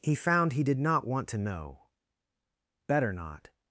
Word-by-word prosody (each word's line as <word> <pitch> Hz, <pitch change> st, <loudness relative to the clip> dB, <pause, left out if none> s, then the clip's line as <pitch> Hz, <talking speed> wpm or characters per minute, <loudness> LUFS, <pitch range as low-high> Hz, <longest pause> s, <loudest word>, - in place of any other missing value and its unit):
He 150 Hz, -1 st, +1 dB
found 170 Hz, +1 st, +3 dB
he 150 Hz, +4 st, 0 dB
did 140 Hz, -1 st, +1 dB
not 160 Hz, +3 st, +2 dB
want 130 Hz, +2 st, -3 dB
to 115 Hz, -, -4 dB
know. 85 Hz, -10 st, -8 dB, 1.0 s
Better 140 Hz, -7 st, +1 dB
not. 80 Hz, -4 st, -13 dB
130 Hz, 160 wpm, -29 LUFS, 95-150 Hz, 1.0 s, found